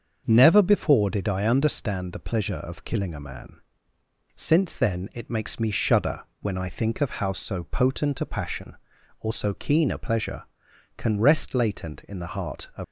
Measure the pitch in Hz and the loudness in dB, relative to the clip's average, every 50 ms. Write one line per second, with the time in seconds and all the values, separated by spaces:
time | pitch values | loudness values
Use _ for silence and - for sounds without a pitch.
0 | _ _ _ _ _ 110 110 117 127 160 175 208 185 170 - - - - 147 110 | _ _ _ _ _ 4 6 8 8 8 8 6 6 6 2 2 4 4 4 4
1 | 104 98 90 101 87 107 95 95 101 110 123 139 143 147 - - - 110 98 92 | 4 2 0 0 -2 0 -2 0 0 2 2 2 2 2 0 0 -2 -2 -2 -2
2 | 92 90 87 - - - - 113 101 - 90 73 - 80 82 - - - - 104 | -4 -6 -6 -6 -4 -2 -2 0 0 -2 -4 -4 -6 -8 -10 -10 -6 -4 -2 -2
3 | 98 90 80 73 71 67 65 62 - - - - _ _ _ _ _ _ _ _ | -2 -2 -4 -6 -8 -10 -10 -12 -12 -14 -18 -20 _ _ _ _ _ _ _ _
4 | _ _ _ _ _ _ _ - - - 156 113 95 - - - - 101 90 90 | _ _ _ _ _ _ _ -4 2 4 4 4 4 0 0 0 0 0 0 -4
5 | 92 - - 120 117 - 120 110 107 - - - 113 110 101 - - - 123 104 | -6 -8 -8 -12 -8 -4 -4 -4 -2 -4 -2 0 -2 -2 0 -2 2 4 2 2
6 | - 78 - - - _ _ _ - 101 92 92 92 92 - - 113 110 117 - | 2 0 -6 -6 -10 _ _ _ -4 -4 -2 -2 -4 -4 -4 -2 -2 -2 0 0
7 | 143 - - - 104 98 95 - - - 104 90 85 _ - - 127 131 131 - | -2 -4 -2 -4 -4 -2 -2 -2 -2 -2 -2 -4 -2 _ 2 2 2 2 2 0
8 | 147 143 139 - 143 - - 104 90 - - - 98 - - - _ _ _ _ | -2 -2 -2 -4 -4 -4 -4 -4 -4 -4 -6 -8 -8 -12 -16 -18 _ _ _ _
9 | _ _ - _ - 110 - - - 104 98 - - - 143 165 160 113 78 - | _ _ -20 _ -4 -2 0 0 0 0 -2 -2 -2 0 2 2 2 0 -2 -4
10 | - - 117 - - - - - - _ _ _ _ _ _ _ _ _ _ - | -2 -2 -2 -2 -2 -4 -8 -10 -12 _ _ _ _ _ _ _ _ _ _ -4
11 | - 117 107 101 107 135 160 - - - - 127 120 110 98 - - 80 76 - | -2 -2 0 4 4 4 4 4 0 -2 0 0 0 0 -2 -4 -8 -8 -8 -10
12 | - - 98 92 87 85 - 101 90 78 67 - - - - - 92 _ | -12 -10 -8 -8 -8 -6 -6 -6 -4 -4 -6 -8 -10 -12 -10 -12 -10 _